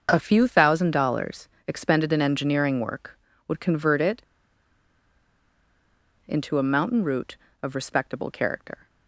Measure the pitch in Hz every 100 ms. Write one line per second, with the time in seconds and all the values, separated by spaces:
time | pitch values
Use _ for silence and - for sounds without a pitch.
0 | - 165 - 208 247 - 151 160 175 147
1 | 131 117 - - - _ - - - 156
2 | 156 156 143 143 143 143 143 131 110 110
3 | - _ _ _ - 160 - 160 156 147
4 | 165 233 _ _ _ _ _ _ _ _
5 | _ _ _ _ _ _ _ _ _ _
6 | _ _ - 151 - 147 135 139 196 240
7 | 165 127 - - _ _ 135 135 - 139
8 | - 139 - - 113 - - - _ _